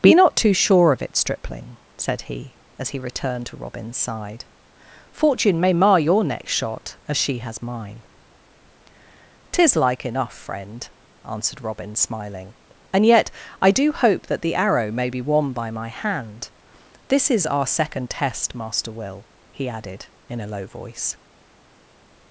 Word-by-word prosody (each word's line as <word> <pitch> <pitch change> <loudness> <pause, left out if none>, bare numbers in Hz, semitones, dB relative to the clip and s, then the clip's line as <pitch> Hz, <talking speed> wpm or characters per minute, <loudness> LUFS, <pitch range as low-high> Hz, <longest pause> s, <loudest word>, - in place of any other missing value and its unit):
"Be - - +10
not 365 -2 +7
too 215 -3 +5
sure 180 -3 +6
of 135 - -1
it, - - -8
stripling," - - -2 0.2
said - - -3
he, - - -10 0.2
as - - -3
he 140 - -6
returned 125 -1 -5
to - - -14
Robin's 115 +1 -9
side. 110 -1 -5 0.7
"Fortune 245 - +2
may 185 +1 +4
mar 190 +1 +6
your 180 +8 +3
next 140 -7 -3
shot, 110 0 -4
as 150 -1 -1
she 130 -4 0
has 115 -1 -9
mine" 115 -2 -10 1.5
"'Tis 340 -6 +6
like 125 0 +1
enough, 125 -1 -3
friend," 100 +5 -10 0.4
answered 110 +6 -3
Robin, 110 -1 -8
smiling; 105 -3 -2 0.4
"and 200 +3 +5
yet 230 -1 +7 0.3
I 190 0 +7
do 285 +6 +3
hope 230 -9 +2
that - - -2
the 165 0 -2
arrow 180 - +2
may 125 +2 -2
be 125 0 -6
won 150 +1 +1
by 115 -2 -5
my 115 0 -7
hand. 125 - -6 0.6
This 280 +2 +4
is 215 -10 +3
our 140 -3 0
second 140 -4 -1
test, 135 -2 -2
Master 115 -1 -4
Will," 100 -2 -11 0.2
he 135 -2 -6
added, 105 -5 -10 0.2
in 120 -1 -7
a 105 - -8
low 100 -2 -8
voice. - - -6
125 Hz, 160 wpm, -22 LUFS, 110-175 Hz, 1.5 s, Be